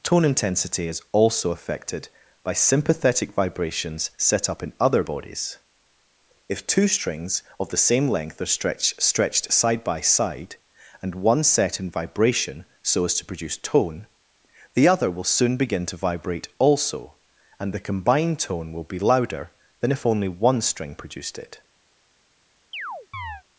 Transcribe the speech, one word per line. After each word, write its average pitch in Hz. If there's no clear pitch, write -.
Tone 170
intensity 98
is 82
also 110
affected -
by 90
sympathetic 139
vibrations 85
set -
up -
in 82
other 120
bodies. -
If -
two 202
strings 85
of -
the -
same 135
length 80
are 92
stretched -
stretched -
side 117
by 82
side 82
and 92
one 113
set -
in 92
vibration 85
so -
as 87
to -
produce 82
tone 95
the 139
other 160
will 90
soon 123
begin 107
to 92
vibrate 85
also 131
and 98
the 95
combined 131
tone 82
will 82
be 90
louder 107
than 123
if 131
only 107
one 110
string 73
produced -
it. -